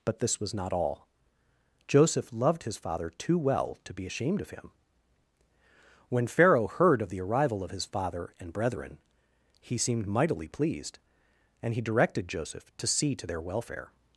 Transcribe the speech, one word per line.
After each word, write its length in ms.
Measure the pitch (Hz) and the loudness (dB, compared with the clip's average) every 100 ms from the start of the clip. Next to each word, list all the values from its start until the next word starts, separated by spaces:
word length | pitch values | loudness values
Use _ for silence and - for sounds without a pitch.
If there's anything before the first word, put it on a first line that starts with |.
But 140 | - 107 | -2 0
this 200 | 120 - | -2 -2
was 140 | 104 | -4
not 200 | 104 92 | -4 -2
all. 340 | 90 78 - _ _ _ _ _ _ _ _ - | 0 0 -2 _ _ _ _ _ _ _ _ 4
Joseph 460 | 143 160 135 - | 6 6 2 -4
loved 300 | 113 131 165 | 0 0 0
his 140 | 117 101 | -6 -8
father 320 | 95 82 82 | -6 -4 -6
too 280 | - - 175 | -6 0 2
well 400 | 135 117 65 - | 2 0 -2 -6
to 100 | - | -12
be 120 | 95 | -10
ashamed 360 | 92 - 120 202 | -8 -4 -2 -2
of 100 | - | -6
him. 200 | - - _ _ _ _ _ _ _ _ _ _ _ - - _ | -12 -16 _ _ _ _ _ _ _ _ _ _ _ -20 -20 _
When 180 | 123 120 | -2 0
Pharaoh 400 | - 180 143 101 | 6 8 6 2
heard 360 | - 175 131 | 4 6 6
of 100 | 98 | 2
the 120 | 95 | -4
arrival 420 | 92 120 147 104 | -2 2 2 0
of 80 | 90 | -6
his 140 | 95 - | -8 -6
father 480 | 104 92 87 - _ | -4 -4 -4 -10 _
and 140 | 85 | -10
brethren, 460 | 98 120 95 67 73 _ _ _ _ _ _ | -2 -2 -2 -10 -16 _ _ _ _ _ _
he 180 | - 120 | -8 -4
seemed 300 | - 117 98 | -2 -2 0
mightily 400 | 107 160 87 80 | 2 2 0 -6
pleased, 520 | - 156 82 65 - _ _ _ _ _ _ | -4 -2 -2 -10 -16 _ _ _ _ _ _
and 120 | 117 | -4
he 80 | 113 | -2
directed 460 | 113 113 160 - 90 | 0 4 4 2 -4
Joseph 480 | 87 73 - - - | -6 -8 -12 -16 -8
to 100 | - | -2
see 280 | - 151 123 | 0 0 -2
to 120 | - | -6
their 140 | 82 | -6
welfare. 500 | 87 104 - - - _ _ | -4 -6 -4 -10 -10 _ _